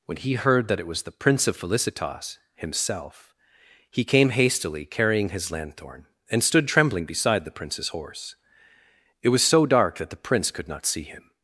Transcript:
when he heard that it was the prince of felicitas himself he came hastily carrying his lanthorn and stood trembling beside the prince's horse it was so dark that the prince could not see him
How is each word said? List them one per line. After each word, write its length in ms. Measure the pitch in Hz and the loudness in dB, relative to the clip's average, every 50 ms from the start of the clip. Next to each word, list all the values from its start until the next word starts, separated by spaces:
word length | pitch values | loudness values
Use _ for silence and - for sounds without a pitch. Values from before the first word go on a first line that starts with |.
| _ | _
when 120 | - 82 | -10 -10
he 160 | - - 131 131 | -6 -4 -4 -4
heard 340 | 117 - 139 127 127 117 | 0 2 4 4 4 4
that 120 | 104 104 92 | 2 -2 -2
it 80 | 85 | -2
was 160 | 82 82 - - | -8 -8 -8 -8
the 80 | - | -10
prince 360 | - _ - 139 139 131 - | -14 _ 2 4 4 4 2
of 80 | 117 95 | 0 -2
felicitas 840 | - - 87 101 120 - - - - 85 73 69 - - - - _ _ _ _ | -2 -4 -2 -2 0 -2 -4 -4 -4 -6 -6 -6 -10 -12 -14 -14 _ _ _ _
himself 800 | _ - 82 73 - - - 107 87 73 69 - - - _ _ _ _ _ _ _ _ _ - _ _ _ | _ -8 -6 -4 -4 -4 -4 -4 -6 -8 -14 -18 -20 -20 _ _ _ _ _ _ _ _ _ -20 _ _ _
he 140 | - - 117 | -4 -4 0
came 260 | - - 135 135 131 | 4 6 6 6 6
hastily 560 | 107 127 127 123 - - - 85 76 76 76 | 4 4 4 4 2 0 -4 -4 -6 -6 -10
carrying 440 | _ - - 113 110 110 107 101 92 | _ -2 0 2 2 2 2 0 -2
his 220 | 92 95 87 - | -4 -6 -6 -4
lanthorn 540 | 82 80 78 76 - - - 67 65 64 - _ _ _ _ _ | -4 -6 -6 -6 -10 -14 -18 -16 -18 -18 -20 _ _ _ _ _
and 140 | - 120 - | 0 0 2
stood 240 | - - 165 147 | 4 4 2 2
trembling 380 | 135 - 165 151 143 104 90 82 | 4 4 4 4 4 2 -2 -4
beside 400 | 78 80 - - 120 110 95 78 | -4 -6 -2 0 2 2 0 -2
the 60 | 76 | -6
prince's 380 | _ - 82 73 - - - | _ -10 -10 -10 -8 -8 -8
horse 480 | - - 82 76 - - - - - - _ _ _ _ _ _ _ _ _ _ _ _ _ _ _ _ _ | -8 -8 -8 -12 -12 -16 -16 -16 -16 -18 _ _ _ _ _ _ _ _ _ _ _ _ _ _ _ _ _
it 80 | - 127 | 0 2
was 140 | 123 123 - | 4 4 4
so 220 | - - 160 156 | 4 6 4 6
dark 320 | 131 135 123 104 85 - | 6 4 4 4 2 0
that 120 | - 82 - | -6 -10 -10
the 60 | - | -10
prince 360 | - - - 135 107 - - | -14 -2 0 0 0 0 -2
could 160 | - - 78 | -6 -8 -10
not 180 | 85 78 67 - | -10 -10 -6 -6
see 180 | - - 85 78 | -6 -6 -6 -8
him 280 | - - - _ _ _ _ | -12 -16 -20 _ _ _ _